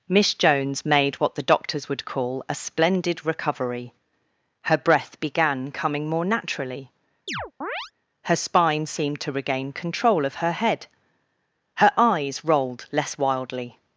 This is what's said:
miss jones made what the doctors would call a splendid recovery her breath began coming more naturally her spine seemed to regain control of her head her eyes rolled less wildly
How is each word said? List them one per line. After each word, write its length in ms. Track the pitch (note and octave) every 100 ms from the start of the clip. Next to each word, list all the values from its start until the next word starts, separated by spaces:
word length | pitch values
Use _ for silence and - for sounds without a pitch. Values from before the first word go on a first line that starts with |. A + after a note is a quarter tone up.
| -
miss 260 | F#3 G#3
jones 520 | - E3+ C#3+ C#3 C#3
made 300 | D3+ D3 C#3
what 200 | - D3
the 80 | -
doctors 440 | C3+ D#3 - D3+ -
would 180 | C#3
call 380 | - C#3+ B2 C3 -
a 60 |
splendid 720 | C#3+ - - E3+ F#3+ F3 E3+
recovery 680 | D3+ D#3 D#3 C#3+ B2+ B2 B2 _ _ _ _ _ _ _
her 140 | - D#3
breath 420 | - D3 - -
began 520 | D3+ E3 D#3 C3+ C3+
coming 380 | - D#3 D3 D3+
more 160 | E3
naturally 680 | F3+ A3 - - C3 B2+ C3 _ _ _ - - A#4 _ E4+ E5 B5+ _ _ _
her 120 | - E3+
spine 500 | - F3+ E3 D3+ D#3
seemed 340 | - D3 D3
to 120 | -
regain 400 | C3+ C3+ C3 C3+
control 520 | - E3+ - A#3+ F#3
of 120 | C#3
her 180 | - E3+
head 340 | E3 A3+ D#3 - _ _ _ _ _ _ _ _ -
her 160 | G#3+ -
eyes 480 | A#3+ F3 C#3 C3
rolled 420 | D#3 D3+ C3 B2 -
less 260 | D3 C#3+ -
wildly 640 | C3+ C3 B2+ B2+ B2 _ _